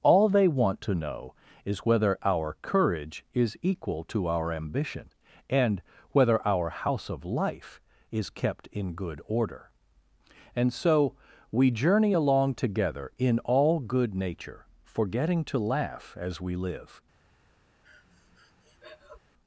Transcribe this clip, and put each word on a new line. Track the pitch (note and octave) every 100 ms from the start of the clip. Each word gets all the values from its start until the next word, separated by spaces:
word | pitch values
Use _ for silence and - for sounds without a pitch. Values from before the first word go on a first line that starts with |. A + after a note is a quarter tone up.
All | C#3+ F3+ G#3+
they | G3 F#3+
want | C3+ G#2+ F#2
to | -
know | F2+ D2+ A#1 C2 _ - -
is | G2+ G2+
whether | A2+ A2+ G#2 F#2+
our | G2+ F2 D#2 -
courage | - F#3+ D3 E2 D2+ - _
is | B2 A#2 -
equal | F2+ F#2+ - D#2+
to | E2 G#2+ F2
our | E2+ E2
ambition | D#2+ D#2 B2+ D3+ - B1 _ _ - -
and | C3+ A#2+ G2 - - _
whether | C#3 A#2+ A2+ G#2+
our | F#2+ E2+
house | - C#3+ C3 -
of | D#2+
life | E2+ B2 F#3 - - - _ _ _
is | A2 G2
kept | - A2 - -
in | G2+ F#2
good | E2+ F2+ D2+ -
order. | A2+ A2 - - _ _ _ _ _ _ - - -
And | B2
so | - F3 D#3 C#3 - - - _
we | A2+ C3
journey | A2+ C#3+ G#3 G#3+
along | F#3 C#3+ C3+ C3+ B2+
together | A#2 G2+ F#2 C#2+ C#2 -
in | B2+ A#2
all | - B2+ D3+ E3
good | A2+ B2+ A#2
nature, | F#2+ F#2+ E2 - - _ _
forgetting | _ - G#2 A2 D#3+ F3 D3+
to | B2
laugh | G#2+ C#3 B2+ - - G2
as | F#2 F2+
we | F2+ F2+
live. | F#2 C#2+ - - _ _ _ _ _ _ _ _ _ - _ _ _ _ _ _ A#4 _ D#5 D#5 _ A#4 _ _